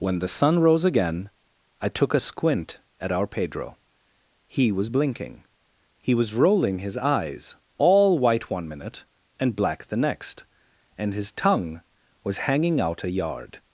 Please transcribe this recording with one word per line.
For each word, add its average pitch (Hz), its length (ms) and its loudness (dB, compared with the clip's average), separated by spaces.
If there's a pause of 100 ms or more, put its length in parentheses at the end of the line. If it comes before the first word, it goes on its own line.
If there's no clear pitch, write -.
When 92 160 0
the 90 100 -2
sun 156 300 4
rose 165 260 4
again, 95 460 0 (500)
I 101 80 -4
took - 280 0
a - 40 2
squint - 600 -2 (240)
at 92 100 -4
our 92 140 0
Pedro. 80 500 -6 (720)
He 123 240 0
was 98 160 0
blinking. 117 560 -4 (560)
He - 160 0
was 113 220 0
rolling 131 420 2
his 98 180 -6
eyes, 110 600 -4 (220)
all 190 420 4
white 117 280 2
one 87 220 -4
minute 76 380 -12 (340)
and 131 160 0
black 87 300 -2
the - 100 -6
next, - 480 -4 (540)
and 104 160 -4
his 104 180 -4
tongue 92 480 0 (460)
was 98 140 -2
hanging 151 420 0
out 85 240 -2
a 90 40 -2
yard. 78 500 -6 (160)